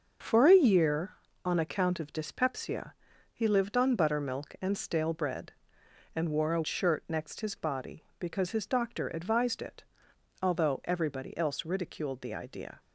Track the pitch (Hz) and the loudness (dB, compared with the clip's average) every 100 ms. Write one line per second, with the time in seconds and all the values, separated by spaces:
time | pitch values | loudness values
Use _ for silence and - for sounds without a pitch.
0 | _ _ - 226 285 381 262 185 156 147 | _ _ 2 6 8 8 8 6 4 2
1 | 185 - _ _ 185 175 160 - 180 180 | -4 -10 _ _ 0 0 0 0 0 0
2 | 147 - 156 - 254 - - 117 - - | -4 -6 -6 -2 -2 -2 -6 -6 -6 -18
3 | _ - _ _ 220 202 196 247 262 233 | _ -20 _ _ 2 2 2 0 2 2
4 | 156 151 139 131 147 - 185 202 - 165 | 2 2 -2 -4 -8 -6 -4 -4 -2 -2
5 | 160 160 143 87 - _ _ _ _ - | 0 -2 -4 -4 -10 _ _ _ _ -20
6 | - 160 165 151 156 165 156 - 180 156 | -8 -4 -2 0 0 0 -2 0 0 0
7 | - 160 - - 214 - 160 135 - 147 | -2 -6 -4 -8 -8 -4 -4 -4 -6 -14
8 | _ _ 175 196 185 220 - 247 233 - | _ _ -6 -2 -2 -2 0 -2 -2 -4
9 | 139 165 180 226 247 - - - _ _ | -4 -4 -2 0 0 -4 -10 -14 _ _
10 | _ _ _ _ 185 170 156 135 - 175 | _ _ _ _ -2 2 0 0 -2 -2
11 | 156 131 131 - 160 - 160 185 175 - | -2 -2 -8 -4 -2 -4 -6 -6 -6 -6
12 | 147 131 123 92 127 - 53 - _ | -6 -4 -6 -8 -8 -10 -10 -12 _